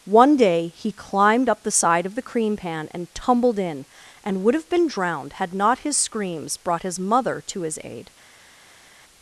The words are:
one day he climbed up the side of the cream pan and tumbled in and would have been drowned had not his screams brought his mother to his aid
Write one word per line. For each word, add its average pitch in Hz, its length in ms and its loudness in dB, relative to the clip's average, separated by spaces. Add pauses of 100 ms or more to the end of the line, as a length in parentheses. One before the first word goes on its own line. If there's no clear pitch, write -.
one 247 300 8
day 170 400 2
he - 160 -6
climbed 214 560 2
up 214 160 -2
the 214 80 -4
side 175 340 2
of 190 100 -8
the 262 60 -4
cream 214 360 -2
pan 160 360 -8
and 175 220 -10
tumbled 240 440 2
in 160 280 -6 (380)
and 196 180 -2
would 226 120 4
have 320 160 -4
been 349 180 2
drowned 165 460 -4
had 185 200 -6
not 208 260 2
his 294 160 -4
screams 170 600 -4
brought 170 260 -4
his 180 160 -6
mother 190 500 -2
to 190 140 -8
his 156 220 -6
aid 117 260 -14 (1120)